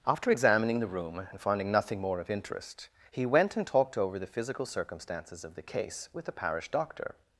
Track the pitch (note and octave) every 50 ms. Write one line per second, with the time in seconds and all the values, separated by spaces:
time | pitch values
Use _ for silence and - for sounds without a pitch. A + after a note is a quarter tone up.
0 | _ A#2+ C#3+ - - B3 A3+ D#3 B2+ A#2 G#2 A2 A2+ A#2 A#2 A#2+ A#2 G2 F#2 F2+
1 | E2+ E2 E2 F2+ F#2+ - - G2 - G#2 G2+ G2+ F#2+ G2+ G#2 G#2 - - A2 G2
2 | F#2+ F#2+ F#2 F2 E2+ - G#2 G2+ - - - F#2 - - - - - - _ _
3 | - - - C3+ B2+ B2 B2+ D#3 F#3 G3+ - A3+ F#3+ - - C3+ C3 - - A2+
4 | G2 F#2 F#2+ F#2+ F#2+ - - A#2 A2+ C3 B2+ - C3 - - G2 E2+ - F2+ D#2+
5 | - - F2 E2 E2 - F2+ E2 - E2 E2+ - - - - G#2+ - - - -
6 | - - - E3 D#3+ - - - F#2+ E2+ D#2+ E2 - - - D3 D#3+ - - -
7 | G1+ - - _ _ _ _